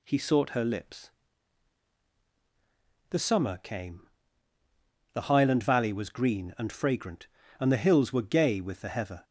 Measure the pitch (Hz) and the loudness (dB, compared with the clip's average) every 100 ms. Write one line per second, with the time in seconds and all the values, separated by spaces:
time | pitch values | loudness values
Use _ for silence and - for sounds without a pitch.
0 | - 139 - 147 - 123 117 104 - - | -4 -4 2 2 2 -2 -2 -4 -8 -20
1 | - _ _ _ _ _ _ _ _ _ | -20 _ _ _ _ _ _ _ _ _
2 | _ _ _ _ _ _ _ _ _ _ | _ _ _ _ _ _ _ _ _ _
3 | _ 170 - 220 120 90 - 101 90 87 | _ -4 0 0 0 -4 -10 -10 -10 -14
4 | - _ _ _ _ _ _ _ _ _ | -20 _ _ _ _ _ _ _ _ _
5 | _ 123 - 139 135 127 110 123 113 101 | _ -10 2 4 4 2 2 2 2 -4
6 | 101 - 127 101 90 - 110 - 143 120 | -8 -2 0 0 -6 -8 -8 -2 -2 -2
7 | 95 82 - _ _ - 131 127 180 160 | -6 -14 -18 _ _ -2 0 2 4 4
8 | 123 127 107 160 151 101 92 92 98 123 | 4 -2 0 2 2 0 -6 -8 -8 -6
9 | 104 95 _ | -6 -10 _